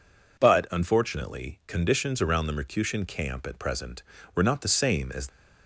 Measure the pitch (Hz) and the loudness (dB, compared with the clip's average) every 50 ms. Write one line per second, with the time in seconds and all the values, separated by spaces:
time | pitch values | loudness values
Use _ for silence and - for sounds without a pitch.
0 | _ _ _ _ _ _ _ _ 127 120 95 87 85 - - 87 87 - 110 113 | _ _ _ _ _ _ _ _ 8 8 8 6 2 0 -2 -2 2 4 4 2
1 | 117 - - 76 62 50 - 67 62 67 73 _ _ - - 92 85 90 - - | 2 2 -4 -6 -8 -8 -8 -10 -10 -10 -12 _ _ -6 -4 -2 0 2 0 0
2 | - 139 131 123 98 80 82 80 80 78 76 73 71 - - 107 107 - - 107 | 0 -4 -2 0 0 2 2 0 0 -2 -4 -4 -6 -4 -4 -4 -4 -2 -4 -6
3 | 95 - - - 78 65 64 62 - 69 - - - 69 64 - 67 60 - - | -6 -6 -6 -6 -6 -6 -6 -8 -10 -12 -12 -6 -6 -4 -4 -4 -8 -10 -14 -16
4 | - - - - - - _ 85 92 113 143 139 - 107 - - 143 131 98 71 | -18 -20 -20 -20 -20 -6 _ 2 2 2 2 0 0 0 0 2 2 2 2 0
5 | 67 64 62 65 67 - _ _ _ _ - _ _ | -2 -6 -6 -8 -10 -10 _ _ _ _ -20 _ _